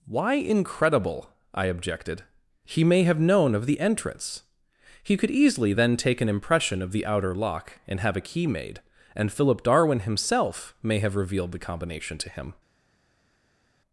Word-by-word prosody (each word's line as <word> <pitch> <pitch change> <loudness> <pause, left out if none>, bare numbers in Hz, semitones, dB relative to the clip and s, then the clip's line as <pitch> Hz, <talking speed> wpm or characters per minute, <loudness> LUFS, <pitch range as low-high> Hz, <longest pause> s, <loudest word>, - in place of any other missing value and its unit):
"Why 250 +6 -1
incredible?" 195 - 0 0.2
I 95 0 -1
objected. 90 -1 -6 0.4
"He 160 - 0
may 175 +2 +6
have 175 -2 +3
known 170 - +5
of 105 +3 -2
the 145 - +1
entrance. 205 +5 -3 0.6
He 205 - +2
could 210 +3 0
easily 270 - +4
then 120 +3 +3
take 125 0 0
an 115 - +1
impression 100 - +1
of 90 0 -7
the 105 - -2
outer 100 -3 -1
lock 110 +3 -5
and - - -6
have - - -1
a - - -2
key 170 0 -4
made, 135 - -5 0.3
and 105 -1 -2
Philip 130 -3 +2
Darwin 145 0 +4
himself 105 -1 -1
may 110 -1 0
have 105 -1 -1
revealed 95 -2 -3
the 90 - -10
combination 85 -2 -9
to - - -5
him." - - -13
120 Hz, 165 wpm, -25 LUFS, 100-165 Hz, 0.6 s, may